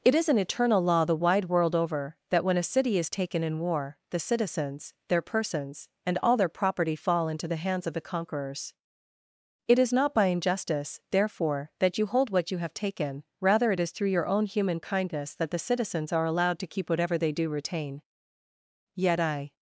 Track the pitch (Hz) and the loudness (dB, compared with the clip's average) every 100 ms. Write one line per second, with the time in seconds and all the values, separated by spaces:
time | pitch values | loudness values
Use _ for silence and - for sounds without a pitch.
0 | 254 294 330 240 190 - 240 208 175 170 | 6 4 4 2 0 0 2 4 4 2
1 | 160 160 170 196 180 175 170 165 165 151 | 2 2 2 2 2 0 2 0 0 -4
2 | 139 - _ 175 185 180 175 262 254 190 | -6 -12 _ 0 2 0 0 0 2 0
3 | 165 - 185 165 160 156 175 160 139 - | -2 -4 -2 -2 -2 -2 -2 -2 -4 -12
4 | _ 175 - 233 196 - 143 143 - _ | _ -6 -2 -2 -2 -2 -4 -6 -14 _
5 | _ 170 - 220 214 151 139 143 - _ | _ -2 0 -4 -2 -4 -6 -12 -18 _
6 | - 175 - 240 175 - 190 - 160 156 | -4 0 2 2 0 0 -2 0 -2 0
7 | - 175 160 156 165 160 185 185 175 156 | 0 0 0 -4 -4 -4 -2 -2 -2 -6
8 | - 170 170 147 139 139 - _ _ _ | -6 -6 -4 -6 -6 -8 -12 _ _ _
9 | _ _ _ _ _ _ - 240 254 247 | _ _ _ _ _ _ 2 4 6 2
10 | 285 226 190 175 180 190 - 147 147 - | 2 2 2 2 0 -2 -2 -4 -4 -14
11 | _ 190 208 - 160 143 147 _ 185 196 | _ 0 0 0 -2 -2 -6 _ 0 2
12 | 214 247 254 190 170 180 170 - 202 - | 0 2 2 0 0 -4 -4 -4 -6 -4
13 | 143 139 - _ 190 214 233 180 170 - | -6 -6 -12 _ 2 4 4 2 -2 0
14 | 202 185 - 202 208 214 196 170 - 190 | 0 2 2 0 0 0 0 -2 -2 -2
15 | 185 147 143 - 160 170 - 240 214 165 | -2 -4 -6 -4 -2 -2 -2 -2 0 -2
16 | 156 165 160 165 180 175 185 - 175 160 | -2 0 0 0 0 -2 -6 -6 -2 0
17 | 170 170 160 151 165 151 - 165 147 139 | 0 0 0 0 -2 -2 -4 -6 -6 -10
18 | _ _ _ _ _ _ _ _ _ - | _ _ _ _ _ _ _ _ _ 0
19 | 180 170 165 143 143 _ _ | 2 2 0 -2 -8 _ _